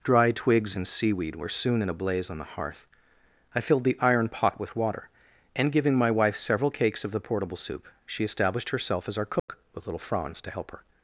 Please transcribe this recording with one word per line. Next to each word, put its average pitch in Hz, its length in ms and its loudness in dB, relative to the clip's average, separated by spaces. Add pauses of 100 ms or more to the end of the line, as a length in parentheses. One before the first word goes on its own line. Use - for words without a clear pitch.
Dry 117 280 6
twigs 113 440 2
and 92 120 -4
seaweed 92 480 0
were 82 140 -6
soon 120 300 0
in 101 100 0
a 87 40 -2
blaze 92 380 -2
on 80 80 -8
the - 180 -10
hearth; 78 300 -8 (640)
I 120 80 0
filled 135 220 2
the 127 180 0
iron 120 280 4
pot - 300 0
with 98 160 -8
water, 113 360 -4 (440)
and 143 200 0
giving 143 200 4
my 120 160 4
wife 107 280 2
several 123 320 0
cakes 113 340 0
of 101 80 -4
the 107 80 -2
portable 95 380 -4
soup, - 280 -10 (200)
she - 180 -4
established 104 460 0
herself 107 400 -2
as 101 80 -4
our 107 80 -2
cook, - 320 -4 (160)
with - 120 -12
little 82 140 -6
Franz 76 400 -4
to - 100 -12
help - 220 -10
her. - 120 -18 (200)